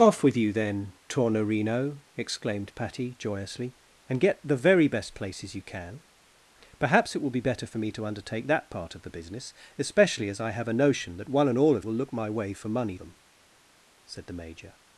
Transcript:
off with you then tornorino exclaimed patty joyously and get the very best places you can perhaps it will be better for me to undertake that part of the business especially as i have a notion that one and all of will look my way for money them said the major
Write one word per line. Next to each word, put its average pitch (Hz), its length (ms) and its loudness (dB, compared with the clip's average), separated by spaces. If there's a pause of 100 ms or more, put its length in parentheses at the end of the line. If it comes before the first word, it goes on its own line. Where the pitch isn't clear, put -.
off 214 200 8
with 131 120 6
you 110 160 4
then 101 420 -2 (160)
tornorino 113 880 0 (180)
exclaimed 104 560 -6
patty 123 460 -6
joyously 104 560 -8 (340)
and 131 100 0
get 185 240 4
the 147 120 2
very 160 320 6
best 113 260 -2
places 95 400 -10
you 98 80 -8
can 95 400 -12 (800)
perhaps 160 360 2
it 180 60 -2
will 147 80 0
be 123 100 -2
better 117 280 -2
for - 100 -8
me 107 140 -2
to 107 160 -8
undertake 107 400 -8
that - 240 0
part 87 240 -10
of 87 80 -16
the - 100 -14
business 87 400 -12 (240)
especially 147 500 2
as 101 120 -6
i 113 100 -2
have 113 180 -6
a 113 60 -2
notion 120 440 2
that 104 120 -12
one 139 180 2
and 120 100 2
all 143 180 6
of 95 100 -4
will 110 100 -4
look 127 220 -4
my 110 160 -4
way 101 240 -4
for - 140 -10
money 110 280 -2
them 87 220 -18 (880)
said - 220 -16
the 87 120 -10
major 82 360 -16 (220)